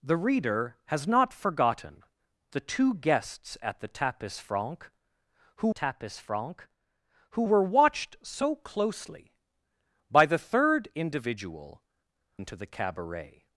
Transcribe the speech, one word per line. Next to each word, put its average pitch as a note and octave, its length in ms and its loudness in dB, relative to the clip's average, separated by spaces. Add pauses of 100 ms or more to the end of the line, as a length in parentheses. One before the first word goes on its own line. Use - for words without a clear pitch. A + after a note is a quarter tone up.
The D#3 140 0
reader C3 680 0
has D3+ 220 -4
not B3 260 4
forgotten A#2+ 680 0 (480)
the C#3+ 80 -2
two C4 360 0
guests C#3+ 640 -2
at A2 180 -4
the - 80 -10
tapis B2 520 -4
franc G#2 520 -6 (680)
who A3 120 2
tapis C3+ 500 -4
franc A2+ 500 -6 (640)
who A#3 120 -2
were G#3 200 4
watched C4 600 2
so D4 320 -2
closely - 800 -6 (760)
by D3+ 140 8
the D#3 140 2
third D4+ 560 2
individual A2 880 -6 (540)
into G2 200 -10
the G2 100 -10
cabaret. E2+ 800 -8 (100)